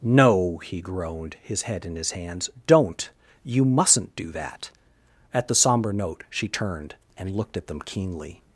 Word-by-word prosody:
"No," 115 -9 +5
he 90 +1 -10
groaned, 80 -3 -8
his - - -4
head - - -7
in 85 - -9
his 80 0 -2
hands. 90 0 -7 0.2
"Don't! 160 -3 +5 0.3
You 135 +2 +2
mustn't 130 0 +5
do 80 - -9
that!" 80 -2 -10 0.6
At 125 -1 -1
the 120 - -1
somber 115 -4 +5
note 100 -1 -5
she - - -3
turned 85 -8 -6 0.2
and 95 +1 -8
looked 110 0 -5
at - - -7
them - - -10
keenly. 90 -6 -9
95 Hz, 170 wpm, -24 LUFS, 85-120 Hz, 0.6 s, No